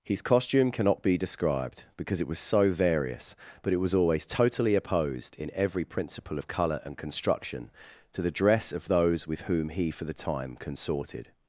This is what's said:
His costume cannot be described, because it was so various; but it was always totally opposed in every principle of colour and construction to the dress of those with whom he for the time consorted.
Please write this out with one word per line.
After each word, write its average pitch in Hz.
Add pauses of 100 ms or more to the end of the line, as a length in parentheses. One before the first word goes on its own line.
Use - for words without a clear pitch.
His -
costume 127
cannot 101
be 92
described, 76 (100)
because 87
it 76
was 80
so 101
various; 80 (260)
but 98
it 90
was 92
always 85
totally 117
opposed 78
in 76
every 92
principle -
of 73
colour 80
and 71
construction - (440)
to 95
the 85
dress 107
of -
those 85
with 78
whom 82
he 80
for -
the 78
time 67
consorted. 71 (160)